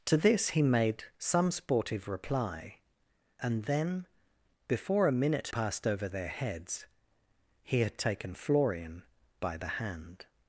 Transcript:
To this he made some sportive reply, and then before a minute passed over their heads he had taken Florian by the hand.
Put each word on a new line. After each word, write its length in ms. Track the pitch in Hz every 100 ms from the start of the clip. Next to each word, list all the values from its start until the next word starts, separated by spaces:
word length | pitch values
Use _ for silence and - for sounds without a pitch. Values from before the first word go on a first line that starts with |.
To 120 | - 156
this 320 | 208 220 -
he 120 | 160
made 440 | 143 120 113 113 - _
some 320 | - 175 180
sportive 560 | - - 123 - 107 101
reply, 720 | 95 - 139 107 80 - - _ _ _ _ _ _
and 260 | 123 113
then 420 | 110 143 165 185 180 _ _ _ _ _ -
before 400 | 120 - 202 180
a 100 | 123
minute 320 | 143 151 -
passed 360 | 117 107 - 113
over 220 | 101 101
their 220 | 95 90
heads 560 | - 127 85 85 - - _ _ _ _ _ _ _
he 180 | - 127
had 180 | 107 -
taken 360 | 120 101 95
Florian 680 | 87 - 147 131 87 82 85 - _ _ _
by 160 | 90 82
the 220 | 92 -
hand. 480 | 110 85 85 90 - _